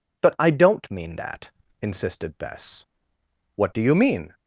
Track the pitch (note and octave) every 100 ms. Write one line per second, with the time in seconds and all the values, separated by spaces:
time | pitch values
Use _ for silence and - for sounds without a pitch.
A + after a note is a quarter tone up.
0 | _ _ E3+ - E3 C#3+ F3+ A3 - F#2+
1 | E2 E2 - - - _ _ _ G#2+ F#2+
2 | F#2+ - E2 - - - - - _ _
3 | _ _ _ _ _ - G2 - A2+ E3
4 | C4+ A2+ D#2 _